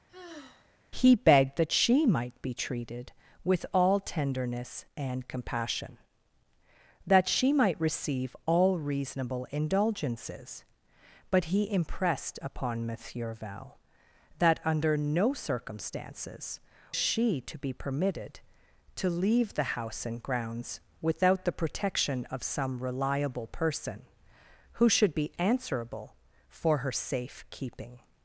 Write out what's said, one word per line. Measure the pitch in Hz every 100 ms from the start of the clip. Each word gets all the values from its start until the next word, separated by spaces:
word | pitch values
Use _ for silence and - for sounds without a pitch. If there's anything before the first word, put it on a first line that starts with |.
| _ 370 349 311 262 - _ _ _
He | - 254 247
begged | - 143 139 -
that | 160
she | - - 262 302
might | 139 123 -
be | 131
treated | 120 - 120 120 120 123 - - -
with | 180 180 -
all | 185 180 202
tenderness | - 165 139 131 123 120 123 - - -
and | 135 127 -
compassion; | 127 - 120 117 - 104 104 _ _ _ _ _ _ _ _ - _
that | - 190 185
she | - 254
might | 285 214 -
receive | 160 - - 131 131 - -
all | 170 185 180
reasonable | 147 139 135 139 127 127 127
indulgences; | 151 151 190 214 214 135 117 - - - - _ _ _ _ - - -
but | 185 160
he | 196 208
impressed | 196 160 - 180 135 - -
upon | 151 - 127 117 117
Monsieur | 113 - 120 113
Val, | 113 107 98 127 - _ _ _ _ _ -
that | 170 165
under | 160 156 156 151
no | 147 156 220
circumstances | 285 - 123 - 104 - - 92 - - 107 - - _ - - -
she | - - 240 147
to | - 139
be | 135
permitted | 127 143 135 190 147 110 - - - _ _ - -
to | 185
leave | 170 196 233 220
the | - 131
house | - 113 -
and | 117 117
grounds | - 123 113 117 120 - _ _
without | 160 - 185 190 -
the | -
protection | 156 - 196 - - 131 120
of | 135
some | - - 135 127
reliable | 127 127 139 139 143 123 113
person, | - 165 - - 101 - _ - - - - -
who | - 233
should | - 196
be | 156 147 -
answerable | 180 226 - 127 117 110 117 - _ _ _
for | - 160 147
her | 131
safe | - - 131 123 - -
keeping. | - 127 - 117 120 _ _